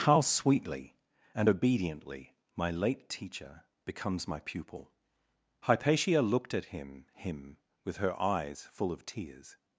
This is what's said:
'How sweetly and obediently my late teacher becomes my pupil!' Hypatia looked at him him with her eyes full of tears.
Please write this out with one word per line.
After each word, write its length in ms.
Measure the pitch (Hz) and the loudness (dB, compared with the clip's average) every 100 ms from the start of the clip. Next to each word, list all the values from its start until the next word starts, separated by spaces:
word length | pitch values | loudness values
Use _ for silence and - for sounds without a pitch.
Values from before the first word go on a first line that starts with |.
'How 160 | - 156 | 6 4
sweetly 720 | 139 - 135 139 92 67 65 _ _ _ _ | 4 2 4 2 0 -8 -10 _ _ _ _
and 140 | 113 107 | 2 4
obediently 880 | 92 127 120 90 76 71 67 67 _ _ | 4 2 2 0 -4 -10 -12 -14 _ _
my 160 | - 87 | -4 -2
late 380 | 85 107 135 _ | 2 0 0 _
teacher 560 | - 95 - 69 78 _ _ - | -10 -10 -12 -16 -20 _ _ -12
becomes 400 | - 98 90 - | -6 -4 -2 -4
my 140 | 76 | -6
pupil!' 500 | - 90 78 - - _ _ _ _ _ _ _ | -6 -8 -8 -14 -16 _ _ _ _ _ _ _
Hypatia 580 | - 113 143 156 - 160 | 2 4 4 2 4 2
looked 320 | 113 123 - | 4 0 0
at 220 | 101 - | -6 -6
him 300 | 87 69 67 67 | -12 -12 -16 -20
him 440 | - 95 76 69 73 _ _ | -10 -8 -8 -10 -20 _ _
with 140 | 98 87 | -8 -2
her 220 | 98 - | -2 0
eyes 440 | 95 92 73 73 | 0 0 -2 -10
full 260 | - - 95 | -16 -4 -2
of 140 | 80 | -2
tears. 500 | - 113 80 65 71 - _ | -8 -10 -12 -14 -20 -20 _